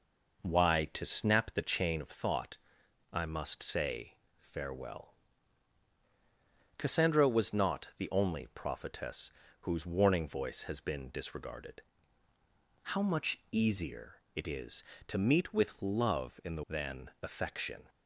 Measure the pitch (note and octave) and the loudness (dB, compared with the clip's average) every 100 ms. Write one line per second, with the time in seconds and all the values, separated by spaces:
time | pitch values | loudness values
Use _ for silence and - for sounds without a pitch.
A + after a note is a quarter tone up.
0 | _ _ _ _ F#2 E2+ F2 E2 D#2+ - | _ _ _ _ 2 4 6 4 0 -4
1 | E2+ - G#2+ A2 - - - - F2+ D#2+ | -2 0 4 4 2 -4 -2 0 0 0
2 | D2 - G#2+ C#2+ - - _ _ _ _ | -4 -4 -2 -2 -4 -16 _ _ _ _
3 | _ E2+ D#2+ D#2 D2+ - - F2 D2 A#1+ | _ -4 -2 -2 -4 -2 -2 0 -2 -4
4 | A1+ _ _ _ - - C#2 C2 B1 G1+ | -10 _ _ _ -10 -8 -6 -8 -10 -12
5 | - _ _ _ _ _ _ _ _ _ | -16 _ _ _ _ _ _ _ _ _
6 | _ _ _ _ _ _ _ - C#3 - | _ _ _ _ _ _ _ -4 0 4
7 | E3 D3+ C#3 A2+ G#2 G#2 F#2+ C#2+ - - | 4 6 6 6 4 4 2 2 -8 -6
8 | F#2 F#2+ G2 D#2 B1 - D2 C2+ - - | 0 2 2 0 -6 -6 -4 -4 -6 -6
9 | B1 - - _ - _ - E2+ F2 F2 | -8 -8 -10 _ -20 _ -2 -2 0 4
10 | G2+ F2+ D2+ C#2 C2 - - D2+ - D2 | 6 4 0 -4 -4 -6 -6 -4 -4 -6
11 | C2 C#2 - B1+ A#1 A#1 - - _ _ | -6 -8 -8 -8 -10 -12 -14 -16 _ _
12 | _ _ _ _ _ _ _ _ - G3 | _ _ _ _ _ _ _ _ -4 0
13 | G3+ D#3+ - - _ A2 A2 G2+ D#2 A1+ | 2 2 0 -6 _ 2 4 2 -2 -6
14 | A1+ - _ - D#2 C#2 A#1+ - - - | -14 -20 _ -6 -4 -6 -6 -10 -10 -18
15 | - G2+ G#2 D#3 - G#3+ - - G2 G#2 | -4 0 4 4 2 0 0 0 -2 0
16 | A#2 D2+ B1+ - F2 D#2+ D2 D#2 C#2+ C2 | 2 0 -2 -10 -6 -6 -4 -4 -4 -8
17 | B1 _ - - - - - G#1 - _ | -14 _ -14 -6 -6 -4 -8 -8 -16 _